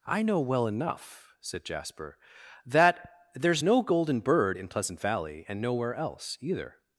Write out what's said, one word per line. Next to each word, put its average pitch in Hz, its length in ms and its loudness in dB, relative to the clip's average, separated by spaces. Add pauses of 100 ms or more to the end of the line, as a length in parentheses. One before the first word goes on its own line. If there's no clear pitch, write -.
"I 180 160 -2
know 214 180 0
well 127 280 0
enough," - 720 -6
said - 240 -10
Jasper, - 520 -10 (480)
"that 165 460 4 (220)
there's 151 300 2
no 220 200 4
golden 165 380 2
bird 104 380 2
in 92 120 -10
Pleasant 92 320 -4
Valley 82 480 -4
and 101 140 -6
nowhere 120 340 -2
else, 131 460 -8
either!" 127 360 -6 (220)